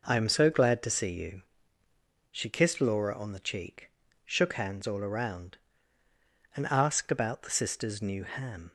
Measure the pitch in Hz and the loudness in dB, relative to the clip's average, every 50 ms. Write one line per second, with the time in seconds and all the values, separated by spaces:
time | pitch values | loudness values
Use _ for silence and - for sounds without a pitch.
0 | - - 123 117 110 110 - - 151 160 156 - 127 120 120 117 - 117 - - | 2 2 2 2 4 2 4 6 6 6 8 6 6 6 6 2 0 -2 -2 -2
1 | 113 92 87 87 85 85 98 95 - _ _ _ _ _ _ _ _ _ _ _ | -2 -2 -4 -4 -6 -8 -10 -12 -18 _ _ _ _ _ _ _ _ _ _ _
2 | _ _ _ _ _ _ - - - 110 - - 165 170 - - 139 117 107 104 | _ _ _ _ _ _ -10 -8 -8 -6 2 4 4 2 4 2 2 2 4 2
3 | 104 101 - - 104 107 98 92 _ - - 98 85 - _ - - _ _ _ | 0 0 -2 -4 -6 -8 -8 -8 _ -6 -6 -6 -8 -10 _ -18 -20 _ _ _
4 | _ _ _ _ _ - - - 180 180 - - 107 98 98 95 - 117 104 101 | _ _ _ _ _ -4 2 2 2 2 2 -4 -4 -4 -4 -6 -6 -4 -4 -4
5 | 101 101 104 113 123 110 92 87 90 87 - _ _ _ _ _ _ _ _ _ | -4 -4 -2 -2 -2 -4 -4 -8 -12 -14 -16 _ _ _ _ _ _ _ _ _
6 | _ _ _ _ _ _ _ _ _ _ _ 143 139 - 143 131 139 151 - - | _ _ _ _ _ _ _ _ _ _ _ -6 -2 0 2 2 2 4 2 -2
7 | - - 147 - 113 110 127 - - - - - 120 98 - - - 110 104 101 | 0 0 0 0 0 -2 -4 -8 -8 -4 -2 -2 -2 -2 -2 -4 -4 -4 -4 -4
8 | 104 98 98 98 98 - - - 135 127 107 85 85 85 | -4 -4 -4 -4 -6 -8 -8 -8 -8 -8 -8 -10 -12 -14